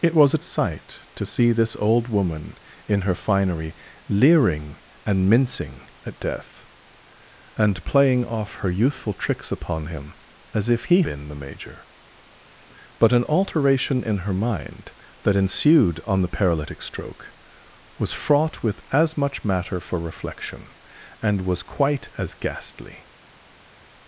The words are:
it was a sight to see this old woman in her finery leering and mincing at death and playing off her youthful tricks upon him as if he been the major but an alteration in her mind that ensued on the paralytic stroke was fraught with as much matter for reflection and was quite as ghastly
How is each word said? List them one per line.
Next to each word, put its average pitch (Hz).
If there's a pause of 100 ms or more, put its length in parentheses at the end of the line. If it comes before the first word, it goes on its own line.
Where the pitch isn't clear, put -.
it 170
was 143
a 156
sight - (140)
to 101
see 120
this 113
old 117
woman 87 (320)
in 101
her 95
finery 90 (340)
leering 98 (260)
and 95
mincing 98 (160)
at -
death - (880)
and 107
playing 131
off 110
her 95
youthful 107
tricks -
upon 80
him 76 (400)
as 110
if 117
he 185
been 73
the 73
major - (1120)
but 113
an 123
alteration 139
in 98
her 101
mind 98 (280)
that 101
ensued 98
on 95
the 87
paralytic 82
stroke - (640)
was 123
fraught 151
with 107 (100)
as 156
much 139
matter 92
for 85
reflection - (540)
and 104
was 92
quite -
as 90
ghastly - (1040)